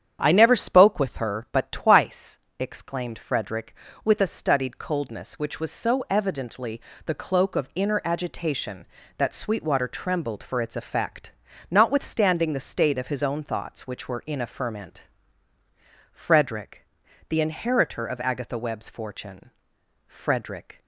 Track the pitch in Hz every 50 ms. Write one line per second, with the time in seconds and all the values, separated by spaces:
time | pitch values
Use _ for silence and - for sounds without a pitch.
0 | _ _ _ - - 147 175 202 226 233 247 - - - - 180 196 214 - -
1 | 139 - - - 117 107 101 110 - _ - 135 - _ - - - 220 208 165
2 | 120 101 - - - - - _ _ _ _ - 131 - - - - - - 131
3 | 123 120 113 - - - 131 117 104 - 113 113 113 - - - - - - -
4 | - 214 214 - 202 - - - - 202 151 135 131 127 - _ - - 156 143
5 | 147 123 117 92 90 - - _ 147 147 - - 160 156 - - - 233 247 269
6 | - _ 190 208 196 196 151 143 127 117 - - 127 117 110 117 - - - -
7 | - - 143 - - - 190 180 190 190 - 156 131 - _ 180 196 208 214 208
8 | - 170 170 165 180 170 - - - 160 143 - - 113 95 90 - _ _ -
9 | - - _ - 143 131 - - - - 220 - - 156 143 131 127 123 - -
10 | - 180 185 175 143 117 107 - - - 131 123 117 - - 120 - - - 123
11 | 107 - _ - - - _ _ _ _ - - - - 175 196 226 233 269 277
12 | - - - - 208 190 180 165 165 156 147 135 - - - - 165 151 139 123
13 | 127 - 151 131 147 135 143 156 143 - 113 101 - - _ - - - 127 -
14 | - - 123 120 _ - 151 135 123 - - - 135 117 110 104 98 85 _ -
15 | - _ _ _ _ _ _ _ _ _ _ _ _ _ _ _ _ _ _ _
16 | _ _ _ - - - 170 151 143 - 113 107 98 _ - - _ _ _ _
17 | _ _ _ _ - _ 160 156 156 156 156 - - 233 254 240 165 - - -
18 | 117 - 123 117 - 127 123 117 120 _ 127 113 117 117 113 107 - - - -
19 | 110 104 101 - - 98 95 92 - - _ _ _ _ _ _ _ _ _ _
20 | _ _ - - - - 135 120 110 - 104 110 _ _ - _ _